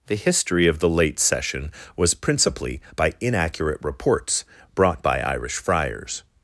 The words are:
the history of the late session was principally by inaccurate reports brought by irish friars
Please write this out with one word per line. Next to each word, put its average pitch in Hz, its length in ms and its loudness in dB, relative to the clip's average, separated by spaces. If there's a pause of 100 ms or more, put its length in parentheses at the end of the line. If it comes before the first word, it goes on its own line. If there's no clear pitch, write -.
the 104 80 0
history 90 520 2
of 78 120 2
the 85 100 4
late 82 300 2
session 67 520 -2 (240)
was - 200 2
principally 67 680 -2 (140)
by 80 260 0
inaccurate 82 640 -2
reports - 640 -2 (280)
brought 92 300 2
by 65 180 0
irish 62 380 -4
friars 71 680 -4 (200)